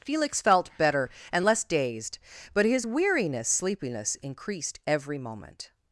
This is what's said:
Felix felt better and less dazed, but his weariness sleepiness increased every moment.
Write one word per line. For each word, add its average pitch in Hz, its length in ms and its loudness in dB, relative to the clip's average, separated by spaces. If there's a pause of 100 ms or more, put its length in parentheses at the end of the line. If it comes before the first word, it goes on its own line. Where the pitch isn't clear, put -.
Felix 294 380 -2
felt 185 360 4
better 143 320 2 (220)
and 180 140 0
less 214 200 4
dazed, 123 560 -2 (340)
but 202 120 4
his 240 220 2
weariness 226 600 0
sleepiness 131 680 -2
increased 139 720 -8
every 147 320 0
moment. 110 540 -12 (200)